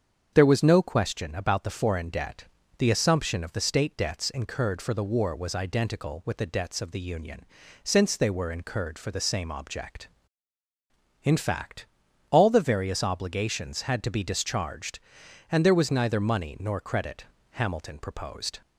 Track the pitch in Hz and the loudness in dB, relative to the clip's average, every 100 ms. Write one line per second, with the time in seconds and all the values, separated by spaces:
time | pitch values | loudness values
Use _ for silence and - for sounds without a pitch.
0 | _ _ _ - 139 135 151 175 - 120 | _ _ _ 6 8 8 8 6 6 0
1 | 95 - 78 82 98 98 104 - 117 92 | 0 -4 -8 -2 0 0 -2 -2 0 0
2 | 85 - - - - _ _ _ 120 110 | -2 -6 -6 -12 -20 _ _ _ 2 4
3 | - 160 - 95 82 113 - 139 143 - | 4 2 2 -4 -4 -4 0 0 0 -2
4 | 104 - - 135 110 - 117 90 - 110 | -4 -4 -6 -4 -6 -2 -2 -2 -4 -2
5 | 101 117 98 73 87 95 92 117 117 107 | 0 0 0 -2 -4 -4 -2 -2 -2 -4
6 | 82 78 - - 95 101 87 - 90 95 | -8 -8 -8 -6 -4 -4 -4 -6 -8 -8
7 | 90 82 80 - - - - - - 202 | -6 -8 -8 -14 -18 -20 -20 -12 2 4
8 | 202 - 113 92 87 82 - 113 82 - | 4 2 0 0 -4 -6 -6 -6 -6 -6
9 | - 92 - 104 82 73 69 - - - | -8 -4 -2 -2 -4 -8 -10 -10 -10 -16
10 | - _ _ _ _ _ _ _ _ _ | -20 _ _ _ _ _ _ _ _ _
11 | _ _ 135 156 - 95 - - - _ | _ _ 0 2 0 -4 -6 -16 -20 _
12 | _ _ _ 147 208 233 151 101 95 92 | _ _ _ 6 8 6 4 0 0 -2
13 | 101 92 92 98 110 - 71 71 - 123 | -2 -2 -4 -2 -2 -4 -6 -8 -4 -4
14 | 110 104 92 92 - 110 78 - - - | -2 -4 -2 -4 -2 -2 -4 -8 -12 -14
15 | _ - - - _ 160 170 180 143 131 | _ -20 -20 -20 _ 4 6 4 4 2
16 | 120 107 104 113 78 - 98 98 - 107 | 2 2 0 0 -4 -8 -4 -4 -2 -4
17 | 85 - - _ _ - 110 82 - 73 | -4 -10 -18 _ _ -4 -2 -2 -10 -12
18 | - - 73 - - - _ | -12 -10 -12 -8 -10 -10 _